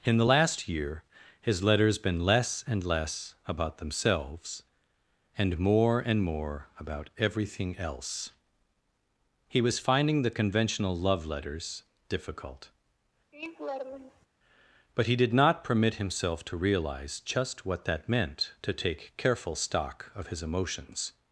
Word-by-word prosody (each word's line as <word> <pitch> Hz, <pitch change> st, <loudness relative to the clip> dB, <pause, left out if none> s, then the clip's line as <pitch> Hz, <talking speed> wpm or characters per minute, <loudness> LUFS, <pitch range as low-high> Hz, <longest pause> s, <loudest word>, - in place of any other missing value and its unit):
In 115 Hz, -2 st, +4 dB
the 115 Hz, -, +5 dB
last 155 Hz, +6 st, +5 dB
year 80 Hz, -1 st, -5 dB, 0.4 s
his 105 Hz, -6 st, 0 dB
letters 105 Hz, 0 st, +5 dB
been 90 Hz, -5 st, -1 dB
less 120 Hz, +5 st, +4 dB
and 110 Hz, -8 st, -1 dB
less 80 Hz, -2 st, -2 dB
about -, -, -4 dB
themselves 80 Hz, +2 st, -1 dB, 0.7 s
and 90 Hz, -4 st, 0 dB
more 110 Hz, +5 st, +5 dB
and 110 Hz, -4 st, +2 dB
more 75 Hz, -4 st, -4 dB
about 75 Hz, 0 st, -9 dB
everything 105 Hz, -4 st, -1 dB
else. 80 Hz, -9 st, -6 dB, 1.2 s
He 130 Hz, -, +3 dB
was 120 Hz, -1 st, +3 dB
finding 145 Hz, +3 st, +4 dB
the 120 Hz, -, +2 dB
conventional 105 Hz, -3 st, +1 dB
love 90 Hz, -2 st, +1 dB
letters 75 Hz, +2 st, -7 dB, 0.3 s
difficult. 65 Hz, 0 st, -8 dB, 2.2 s
But 120 Hz, -, +2 dB
he 120 Hz, +1 st, +4 dB
did 125 Hz, -1 st, +4 dB
not 165 Hz, +6 st, +6 dB
permit 110 Hz, -2 st, +3 dB
himself 90 Hz, -5 st, -3 dB
to -, -, -6 dB
realize 80 Hz, -7 st, -1 dB
just 130 Hz, -3 st, -3 dB
what 90 Hz, -2 st, -4 dB
that 80 Hz, -1 st, -3 dB
meant 115 Hz, -, 0 dB
to -, -, -1 dB
take -, -, -4 dB
careful -, -, 0 dB
stock -, -, -3 dB
of -, -, -10 dB
his 85 Hz, -1 st, -7 dB
emotions. 90 Hz, +2 st, -4 dB
95 Hz, 130 wpm, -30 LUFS, 80-115 Hz, 2.2 s, not